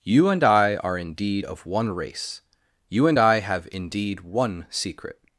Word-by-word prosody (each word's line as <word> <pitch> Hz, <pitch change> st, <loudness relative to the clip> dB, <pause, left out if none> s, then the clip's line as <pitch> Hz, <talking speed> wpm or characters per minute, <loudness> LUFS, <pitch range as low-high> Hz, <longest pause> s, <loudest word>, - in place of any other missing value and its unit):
You 185 Hz, -, +5 dB
and 190 Hz, -5 st, +1 dB
I 105 Hz, -1 st, +6 dB
are 90 Hz, -2 st, -4 dB
indeed 100 Hz, +4 st, -4 dB
of -, -, -12 dB
one 110 Hz, +6 st, -2 dB
race! 90 Hz, -, -8 dB, 0.5 s
You 150 Hz, -, +3 dB
and 160 Hz, -, +4 dB
I 110 Hz, 0 st, +6 dB
have 95 Hz, -4 st, -5 dB
indeed 100 Hz, +2 st, -6 dB
one 95 Hz, -2 st, -3 dB
secret! -, -, -6 dB
100 Hz, 165 wpm, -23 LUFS, 90-110 Hz, 0.5 s, I